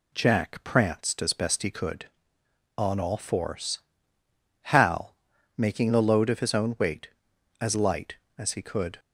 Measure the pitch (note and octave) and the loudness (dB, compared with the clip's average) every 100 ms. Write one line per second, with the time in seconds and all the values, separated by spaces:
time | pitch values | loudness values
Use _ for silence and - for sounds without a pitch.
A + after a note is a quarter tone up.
0 | _ - C3 G#2 D#2 - - C3 G2 - | _ 0 4 4 0 -12 0 2 2 -2
1 | - - D#2+ - F2 - G2+ - E2 - | -8 -4 -4 -2 -4 -2 -4 -4 -6 -6
2 | - _ _ _ _ _ _ - G2+ G2 | -14 _ _ _ _ _ _ -4 -2 -2
3 | F2 G#2+ - F#2+ D#2+ D#2 - - _ _ | -2 -4 -2 -2 -2 -6 -8 -10 _ _
4 | _ _ _ _ _ _ - C#3+ G2+ E2 | _ _ _ _ _ _ 4 6 6 2
5 | - _ _ _ _ - G#2+ - A2+ A#2 | -8 _ _ _ _ -2 -2 0 2 4
6 | A2 G#2+ A2 A2+ A#2+ A2 A2+ A#2 F2+ D2+ | 6 4 4 0 0 0 -2 0 -2 -2
7 | - _ _ _ _ _ A2+ G#2+ G2 D#2 | -14 _ _ _ _ _ -4 0 0 0
8 | - - _ - A2 - - A2 E2+ - | -8 -16 _ -10 -8 -8 -6 -4 -4 -8
9 | _ | _